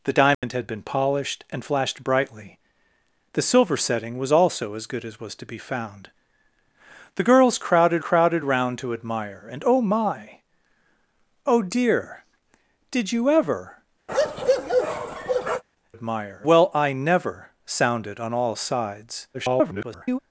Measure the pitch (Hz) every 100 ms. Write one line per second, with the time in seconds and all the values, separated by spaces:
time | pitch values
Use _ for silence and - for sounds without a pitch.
0 | - 139 139 143 120 127 113 107 - 135
1 | 135 143 135 - - 143 - 139 127 -
2 | 131 131 135 110 104 _ _ _ _ _
3 | _ _ _ - - 254 202 135 - 117
4 | 113 123 131 151 180 - 107 107 - 123
5 | 113 104 107 - 117 113 - 127 113 101
6 | 92 _ _ _ _ _ _ _ - -
7 | - - 190 254 254 - - 170 170 165
8 | - 170 165 165 139 127 127 123 127 113
9 | 113 110 104 95 107 127 247 262 214 220
10 | 208 156 - - _ _ _ _ _ _
11 | _ _ _ _ - 240 185 247 240 147
12 | - - _ _ _ _ _ _ _ 247
13 | 202 233 247 320 165 101 92 - _ _
14 | - - 605 - - - - 494 415 -
15 | - - - 494 - 494 _ _ _ -
16 | 113 110 101 98 143 165 175 147 147 131
17 | 147 180 113 92 - _ - - 127 117
18 | 104 104 117 120 120 104 - 127 107 104
19 | 107 - - 131 127 127 226 190 120 104
20 | - 254 _